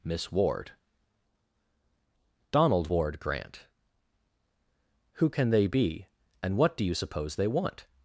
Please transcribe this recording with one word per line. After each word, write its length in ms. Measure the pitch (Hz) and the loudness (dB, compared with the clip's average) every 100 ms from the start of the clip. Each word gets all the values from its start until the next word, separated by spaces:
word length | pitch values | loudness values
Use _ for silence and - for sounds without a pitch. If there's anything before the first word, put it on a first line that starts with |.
Miss 280 | - 85 - | -4 -6 -2
Ward. 400 | 87 92 50 - - _ _ _ _ _ _ _ _ _ _ _ _ _ _ _ _ _ | 0 0 0 -10 -20 _ _ _ _ _ _ _ _ _ _ _ _ _ _ _ _ _
Donald 400 | 143 160 92 78 | 2 4 4 2
Ward 300 | 85 76 82 | 0 0 -4
Grant. 480 | - 71 50 - - _ _ _ _ _ _ _ _ _ _ _ _ _ _ | -6 -6 -8 -18 -20 _ _ _ _ _ _ _ _ _ _ _ _ _ _
Who 160 | - 160 | 0 0
can 200 | - 123 | 2 4
they 180 | 113 101 | 4 4
be, 380 | 131 98 80 - _ _ _ | 2 0 -2 -14 _ _ _
and 160 | 95 98 | -4 2
what 180 | 165 - | 0 2
do 80 | |
you 100 | 95 | -2
suppose 420 | 85 - - 76 - | -2 -4 -6 -6 -2
they 120 | 104 | -2
want? 380 | 139 202 - - _ | -2 -4 -8 -20 _